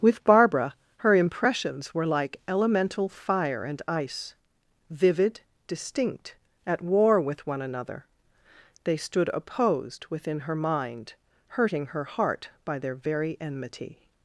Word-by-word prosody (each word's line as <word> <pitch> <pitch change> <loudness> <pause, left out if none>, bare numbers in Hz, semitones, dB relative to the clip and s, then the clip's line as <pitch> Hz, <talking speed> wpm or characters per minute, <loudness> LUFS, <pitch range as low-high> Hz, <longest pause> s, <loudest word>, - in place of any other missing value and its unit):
With 230 +1 +5
Barbara 225 +2 +7 0.2
her 215 -3 +6
impressions 175 - +1
were 165 0 -1
like 145 -3 -1
elemental 195 0 +1
fire 185 -6 -2
and 145 -3 -7
ice, 145 -6 -4 0.5
vivid, 185 +7 +3 0.3
distinct, 210 - -4 0.3
at 175 -1 -1
war 200 +3 +5
with 145 0 -5
one 140 -2 -4
another. 125 -2 -8 0.8
They 165 -2 +1
stood 175 +2 0
opposed 155 - -1
within 155 -1 -5
her 160 +2 -5
mind, 145 -8 -3 0.3
hurting 175 - 0
her 145 +1 -6
heart 215 +7 -2
by 155 -4 -4
their 130 -1 -5
very 155 +4 -3
enmity. 135 -6 -10
160 Hz, 125 wpm, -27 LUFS, 145-195 Hz, 0.8 s, Barbara